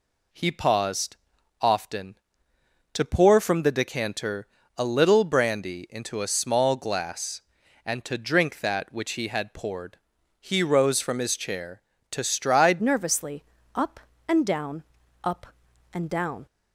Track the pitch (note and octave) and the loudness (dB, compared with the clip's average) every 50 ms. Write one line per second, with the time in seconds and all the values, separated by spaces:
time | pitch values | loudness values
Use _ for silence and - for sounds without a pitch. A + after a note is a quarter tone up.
0 | _ _ _ _ _ _ _ - - F3 F3 - - C#3 A2 G2+ G2 G2 F#2+ - | _ _ _ _ _ _ _ -4 -4 -4 -4 0 2 4 4 4 2 0 -2 -4
1 | - - - _ _ _ _ _ _ _ _ _ - A#2 A2 G#2 - _ - G2+ | -8 -8 -10 _ _ _ _ _ _ _ _ _ 4 4 4 2 0 _ -10 -10
2 | F#2+ F#2+ G2 _ _ _ _ _ _ _ _ _ _ _ _ _ _ _ _ - | -10 -12 -18 _ _ _ _ _ _ _ _ _ _ _ _ _ _ _ _ -4
3 | D3 _ - - F3+ G3 G#3+ G#3+ - - F3 E3 D3+ D3 C3 B2+ B2+ - - C3 | -4 _ 4 6 8 8 8 6 4 2 0 2 2 2 2 0 -4 -2 -2 -4
4 | A2+ G#2+ G#2 - - G#2+ G#2 G2+ G2+ _ _ _ _ _ _ - B2 B2 A#2 C3+ | -4 -4 -4 -6 -6 -6 -6 -6 -10 _ _ _ _ _ _ -4 -2 0 2 4
5 | D#3+ E3+ G#3 A3 G#3+ D#3+ D3 C3+ A#2+ A#2 A2 G#2 F#2 F#2 F2+ F2 F2+ _ - A2 | 6 6 6 4 4 4 2 2 2 2 0 -4 -6 -8 -8 -8 -12 _ -12 -12
6 | A2+ - - G#2+ G#2 G#2+ - - - B2+ A#2 B2 C3 C3+ C3+ C3 - A2 G2+ F#2 | -10 -8 -6 -6 -4 -2 -4 -4 -2 0 0 2 2 2 0 -2 -2 -4 -4 -4
7 | E2+ E2+ F2 - - - - - _ _ _ _ _ _ _ _ _ A2+ A#2 B2 | -4 -6 -8 -10 -10 -10 -10 -14 _ _ _ _ _ _ _ _ _ -8 -8 -6
8 | - - - A#2+ A2+ A#2 D3 F3 E3+ D3 - - - G#2 G2+ G2 - - - A2+ | -6 -6 -8 -6 -4 0 2 2 2 0 -4 -4 -4 -2 -2 -2 -6 -8 -10 -8
9 | G#2+ - - B2 A#2 G#2+ A#2 A2 G#2 G2+ _ - - G#2+ F#2+ F2+ F2 F2+ _ _ | -8 -6 -6 -6 -6 -4 -4 -4 -4 -6 _ -8 -8 -6 -6 -6 -10 -12 _ _
10 | _ _ _ _ _ _ _ _ _ - F#3+ F#3 F3+ D3+ D3 C#3 C3+ C#3 C3 - | _ _ _ _ _ _ _ _ _ -4 0 0 2 4 4 4 4 4 2 0
11 | - - B2+ B2 B2 A#2 - - - - G2+ F2+ F2 F2 F2+ _ _ _ _ _ | -2 -4 -4 -4 -2 -4 -4 -6 -4 -6 -6 -6 -8 -12 -16 _ _ _ _ _
12 | _ _ - - B2+ - - - - C#3 B2+ C#3 D#3 F3 F3+ E3+ G#3 C4 C#4+ A#3+ | _ _ -8 -6 -4 -4 -4 -4 0 2 4 6 6 6 4 2 2 0 0 0
13 | F#3 D#3 - - - D3 C#3+ D3 _ _ _ _ _ _ _ G#3+ C#4+ - _ - | 0 -2 -2 -2 -4 -8 -12 -12 _ _ _ _ _ _ _ -4 -4 -4 _ -20
14 | _ _ _ _ _ - E4 D#4+ C#4 G3+ E3+ D3+ D3+ C#3+ C#3+ D#3+ - _ _ _ | _ _ _ _ _ 0 2 2 2 2 0 -2 -2 -8 -10 -12 -14 _ _ _
15 | _ _ _ _ - - - _ - - _ _ _ _ _ _ _ _ - F3+ | _ _ _ _ -4 -4 -4 _ -10 -20 _ _ _ _ _ _ _ _ -6 -6
16 | E3+ D#3 F3 E3+ F3 E3 C3+ G2+ C#3+ _ _ _ _ _ | -4 -2 -2 -2 -2 -4 -6 -8 -14 _ _ _ _ _